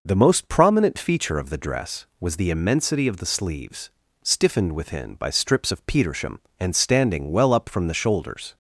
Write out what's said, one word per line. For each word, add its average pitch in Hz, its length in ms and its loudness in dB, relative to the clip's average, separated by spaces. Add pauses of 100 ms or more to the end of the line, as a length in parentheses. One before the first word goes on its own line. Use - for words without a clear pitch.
The 95 120 0
most 135 340 4
prominent 208 480 4
feature 160 400 -2
of 67 140 -4
the 76 80 -6
dress - 480 -8 (120)
was 87 160 -4
the 90 140 0
immensity 127 580 0
of 101 100 -2
the - 80 -8
sleeves, - 680 -6 (320)
stiffened 101 500 0
within 69 400 -8
by 62 160 -4
strips - 420 0
of - 160 -6
petersham, 95 520 -2 (200)
and 92 160 -2
standing 98 560 0
well 123 220 4
up 117 160 2
from 90 200 -2
the 80 60 -2
shoulders. - 600 -4 (200)